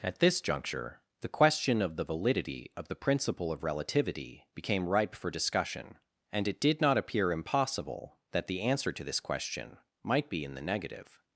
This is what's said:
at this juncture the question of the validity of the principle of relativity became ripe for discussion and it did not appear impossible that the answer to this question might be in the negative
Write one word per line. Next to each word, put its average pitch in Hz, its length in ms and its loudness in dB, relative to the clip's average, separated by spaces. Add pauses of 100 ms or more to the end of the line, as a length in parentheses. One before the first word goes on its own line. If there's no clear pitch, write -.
at 95 160 -4
this 175 220 4
juncture 67 600 -4 (200)
the - 80 -6
question 135 540 4
of 82 120 -2
the 80 80 -2
validity 80 720 -2
of - 120 -8
the - 80 -4
principle 92 560 0
of 78 120 -4
relativity 76 920 -2
became 92 340 0
ripe 101 240 4
for - 160 -6
discussion - 720 -2 (320)
and 101 160 0
it 98 120 -2
did 156 220 2
not 139 160 6
appear 98 340 2
impossible - 880 -2 (140)
that 87 160 0
the 92 140 -2
answer 123 300 2
to 71 120 -8
this 69 160 -4
question - 580 -6 (240)
might 143 260 0
be 80 160 -4
in 69 120 -8
the 67 80 -8
negative 85 580 -6 (140)